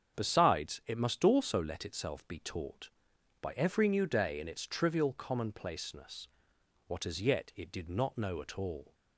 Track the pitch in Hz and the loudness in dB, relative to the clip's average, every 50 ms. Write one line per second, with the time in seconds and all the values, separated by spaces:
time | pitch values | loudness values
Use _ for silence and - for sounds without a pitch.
0 | _ _ _ - 104 - - 165 170 147 92 76 78 80 - - _ - 117 117 | _ _ _ -4 -2 4 6 8 8 8 6 4 0 -6 -8 -10 _ -6 -2 0
1 | 117 120 - - - 190 254 277 - - - 95 82 78 78 - - - - - | 0 0 2 6 6 6 6 6 4 2 0 0 0 0 -4 -6 -8 -10 -8 -6
2 | - 85 73 69 - _ 90 - _ - - 87 73 69 - _ - - _ _ | -6 -6 -6 -8 -10 _ -12 -10 _ -8 -6 -6 -6 -6 -10 _ -20 -20 _ _
3 | _ _ _ _ _ _ _ _ - 71 - - 147 185 - - 220 208 196 196 | _ _ _ _ _ _ _ _ -8 -6 -2 0 0 0 4 4 4 4 4 2
4 | 196 180 - 110 98 80 73 73 78 82 76 - - - - - 170 170 160 165 | 2 2 2 2 2 2 -2 -4 -6 -6 -6 -8 -8 -8 -2 0 0 2 4 2
5 | 151 139 - - - - 127 120 113 110 - - - 90 82 80 - - - 73 | 2 0 0 -4 -6 -4 -2 -2 -2 -4 -6 -6 -6 -6 -6 -6 -8 -10 -10 -14
6 | 67 - - - - _ _ _ _ _ _ _ _ _ _ _ _ _ 90 95 | -16 -14 -14 -14 -14 _ _ _ _ _ _ _ _ _ _ _ _ _ -8 -4
7 | - 95 82 90 98 131 131 90 - - _ - 85 82 - 95 85 80 87 104 | -4 -4 -4 0 2 2 2 2 -2 -8 _ -12 -12 -8 -8 -8 -6 -2 0 0
8 | 131 - - - 107 95 90 78 71 - - - 98 90 80 71 67 - _ _ | 0 0 -2 -4 -4 -2 -2 -4 -6 -8 -6 -4 -4 -4 -4 -8 -12 -16 _ _
9 | _ _ _ | _ _ _